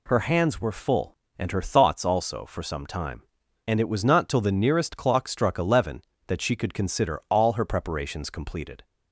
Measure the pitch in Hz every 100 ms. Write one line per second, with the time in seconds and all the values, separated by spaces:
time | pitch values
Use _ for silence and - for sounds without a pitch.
0 | - 123 - 170 165 - 113 - - 120
1 | - _ _ - 90 95 - 143 85 -
2 | 90 90 - 64 - - 82 76 71 92
3 | 76 58 _ _ _ _ - 110 104 104
4 | 113 165 - 131 101 98 117 160 156 -
5 | 135 123 - - 104 90 90 123 90 62
6 | _ _ - 90 - 120 107 - 95 -
7 | 82 76 _ 104 113 110 113 92 - 78
8 | 71 80 71 - 73 80 67 65 _ _
9 | _